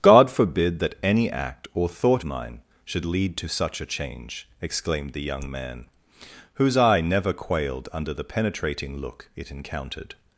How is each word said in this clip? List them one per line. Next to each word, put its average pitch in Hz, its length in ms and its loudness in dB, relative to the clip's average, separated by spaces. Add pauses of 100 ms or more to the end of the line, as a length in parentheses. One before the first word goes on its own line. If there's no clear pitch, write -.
"God 135 300 10
forbid 85 480 2
that 87 240 0
any 107 260 2
act 67 440 -8
or 87 140 0
thought 123 360 2
mine 60 380 -8 (240)
should 90 200 -6
lead 90 340 -2
to 87 100 -8
such - 320 -4
a 76 60 -8
change!" 62 600 -10 (140)
exclaimed 76 520 -4
the 73 100 -6
young 69 280 -6
man, 64 360 -10 (680)
whose 135 220 2
eye 110 240 6
never 90 320 0
quailed 71 600 -4
under 80 200 -6
the 76 120 -8
penetrating 76 760 -4
look - 360 -12
it - 160 -12
encountered. 69 640 -10 (240)